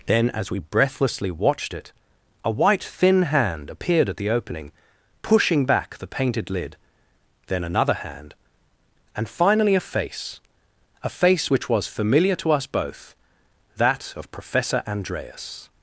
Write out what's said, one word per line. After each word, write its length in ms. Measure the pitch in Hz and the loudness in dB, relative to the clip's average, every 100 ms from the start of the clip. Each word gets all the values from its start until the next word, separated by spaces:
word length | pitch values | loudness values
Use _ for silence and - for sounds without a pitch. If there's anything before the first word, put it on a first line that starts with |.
| - | 2
Then, 220 | 113 117 | 2 2
as 200 | 107 98 | -2 -4
we 80 | 95 | -6
breathlessly 720 | 82 110 135 - 135 - 101 | -2 0 0 2 -2 0 -6
watched 420 | 82 107 147 - | 0 0 0 -8
it, 200 | 82 - _ _ _ _ _ | -10 -12 _ _ _ _ _
a 80 | 117 | -6
white 320 | 110 180 202 | 0 2 2
thin 400 | - - 185 190 | -4 2 4 4
hand 460 | 160 147 104 80 73 | 4 2 2 -2 -10
appeared 400 | - - 170 113 | -8 0 2 2
at 80 | 90 | 0
the 120 | 101 | -2
opening, 420 | 117 - 85 73 _ _ _ _ _ | -2 -2 -10 -10 _ _ _ _ _
pushing 440 | - 214 - 156 | 2 2 4 2
back 320 | 131 113 - - | 2 0 0 -14
the 100 | 98 | -12
painted 420 | - 131 117 92 | -4 -2 -2 -2
lid, 260 | 95 73 - _ _ _ _ _ _ _ | -4 -4 -10 _ _ _ _ _ _ _
then 160 | 92 | -4
another 300 | 85 95 131 | 0 0 2
hand, 400 | 113 80 69 76 - _ _ _ _ _ _ _ | 0 -4 -12 -16 -20 _ _ _ _ _ _ _
and 140 | - 110 | -6 -6
finally 460 | - 175 214 220 | 2 4 4 4
a 40 | 180 | 2
face, 600 | - 107 82 - - - _ _ _ _ _ _ | 0 -4 -4 -8 -12 -14 _ _ _ _ _ _
a 60 | 123 | -10
face 420 | - 180 180 - | 2 4 4 2
which 200 | 135 - | 0 2
was 180 | 110 - | 0 0
familiar 480 | - 104 139 185 185 | -2 2 4 4 0
to 140 | 160 | 2
us 140 | 147 | 0
both, 500 | - 101 73 - - _ _ _ _ _ _ | 0 -4 -4 -8 -20 _ _ _ _ _ _
that 380 | - 120 131 - | 0 2 2 -8
of 160 | - - | -12 -12
Professor 500 | - - 131 - 123 - | -14 -2 -2 0 -2 -2
Andreas. 840 | 104 92 85 64 - - - - _ | -6 -4 -6 -8 -14 -16 -16 -20 _